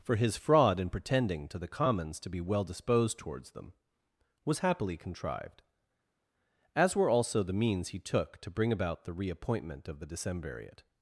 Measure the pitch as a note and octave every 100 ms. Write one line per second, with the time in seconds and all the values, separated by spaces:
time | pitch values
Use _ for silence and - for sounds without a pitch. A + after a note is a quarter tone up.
0 | - A2 A#2 - - D#3 A#2+ F#2 F#2 G2
1 | - C3 A2+ D#2+ D2 F2+ E2+ - C#3+ G2+
2 | D#2 - F#2 F2 F2 G#2 F2 E2+ - A#2
3 | A#2 - - C2 - - - - _ _
4 | _ _ _ _ - D3+ F#3 F3 G2 E2
5 | F#2+ E2+ E2 A1 G1+ - _ _ _ _
6 | _ _ _ _ _ _ _ D3 F3+ G3
7 | F3 A#2+ A#2 A2+ F#2 F#2+ A#2 F#2+ E2+ F#2
8 | - A#2 D#2+ - - F2+ A2 G#2 F2+ D#2+
9 | - E2+ G2 E2 - A2 D#2 C#2 - D2
10 | D#2 E2+ G2 F2+ D2+ A#1 G1+ - _ _